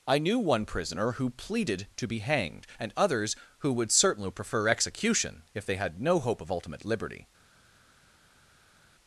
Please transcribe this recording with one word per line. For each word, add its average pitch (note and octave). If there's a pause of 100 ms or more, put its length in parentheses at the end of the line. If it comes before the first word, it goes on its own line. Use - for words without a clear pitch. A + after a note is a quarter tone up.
I C3+
knew F3+
one C3
prisoner F#2+
who B2+
pleaded A#2+ (100)
to B2
be A2+
hanged, G2+ (140)
and G#2+
others B2 (240)
who C#3+
would A#2
certainly G#2
prefer G#2+
execution - (100)
if G#2
they -
had F#2
no E3+
hope B2
of D#2+
ultimate E2+
liberty. F2 (1800)